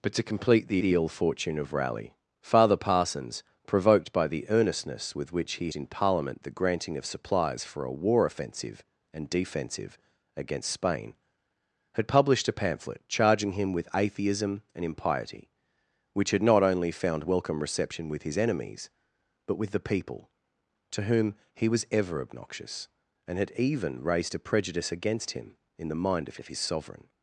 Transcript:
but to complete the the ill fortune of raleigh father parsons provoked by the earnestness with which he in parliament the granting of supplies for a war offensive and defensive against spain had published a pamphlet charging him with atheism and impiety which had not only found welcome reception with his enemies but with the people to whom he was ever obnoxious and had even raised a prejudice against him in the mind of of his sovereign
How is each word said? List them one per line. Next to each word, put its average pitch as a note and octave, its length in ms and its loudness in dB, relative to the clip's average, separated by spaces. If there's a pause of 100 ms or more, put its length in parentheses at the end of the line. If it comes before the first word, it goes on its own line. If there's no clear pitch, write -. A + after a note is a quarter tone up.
but G2+ 120 -2
to A#2 100 0
complete A2+ 440 4
the G2 160 2
the F#2+ 160 4
ill E2 140 4
fortune D#2+ 500 -2
of D2 140 -4
raleigh B1 420 -4 (280)
father A2+ 340 8
parsons E2+ 680 0 (220)
provoked G2+ 460 6
by E2 160 2
the D2+ 220 -4
earnestness G2+ 680 0
with C#2+ 160 -4
which E2+ 220 -2
he E2+ 200 -4
in D2 120 -6
parliament E2+ 560 0
the D2 100 -12
granting F2 460 -2
of C2 80 -8
supplies D#2+ 580 -2
for C#2 220 -8
a B1+ 60 -6
war F#2+ 340 4
offensive A#1+ 580 -8 (300)
and D#2 160 -6
defensive C#2 680 -4 (380)
against C#2 340 -6
spain B1 440 -2 (800)
had A2 160 -2
published C#3 400 4
a - 40 -4
pamphlet - 540 -4
charging G#2 460 4
him F#2+ 180 0
with F2 240 -2
atheism G2+ 680 -2 (120)
and E2+ 80 -4
impiety C#2 640 -4 (640)
which G2+ 200 0
had G2 120 2
not A2 180 8
only F2+ 300 2
found D#2+ 320 -2
welcome E2+ 380 0
reception - 480 -4
with D2+ 140 -6
his D#2 140 -4
enemies D#2 520 -2 (560)
but G2 120 -2
with G#2 140 -4
the G2+ 80 0
people - 500 -4 (600)
to G2+ 120 -4
whom G#2+ 320 2 (180)
he A2+ 160 0
was A2+ 200 0
ever F2 320 0
obnoxious - 680 -12 (360)
and F2 120 -6
had G2 180 -2
even G2 480 -2
raised E2+ 320 0
a E2 40 -4
prejudice F#2 520 -2
against G#2+ 400 -4
him - 240 -12 (220)
in E2 100 -8
the D#2 80 -4
mind E2+ 320 -2
of - 120 -14
of - 100 -16
his - 120 -10
sovereign D2+ 480 -6 (140)